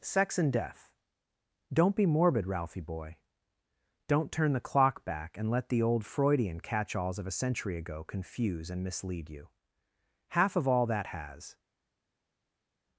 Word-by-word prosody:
Sex 195 -1 +2
and 155 -5 +3
death. 120 -4 -4 0.8
Don't 180 +5 +5
be 205 -2 +4
morbid, 155 - +4
Ralphie 90 -1 -4
boy. 80 0 -9 0.9
Don't 150 0 +2
turn 155 -2 +2
the 130 - +1
clock 135 +1 +3
back 80 -2 -7
and 110 +1 -2
let 125 +1 0
the 120 -2 +2
old 115 -1 +2
Freudian 120 - +1
catch 105 -3 -3
alls 90 +2 -2
of 95 - -6
a 95 - -4
century 110 -4 -2
ago 80 -1 -8
confuse 95 -2 -4
and 90 0 -5
mislead 90 -3 -5
you. 75 -1 -14 0.8
Half 185 +3 +3
of 155 -7 +1
all 125 -1 +5
that 110 -4 -1
has 75 -5 -10
105 Hz, 155 wpm, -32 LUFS, 85-135 Hz, 0.9 s, Don't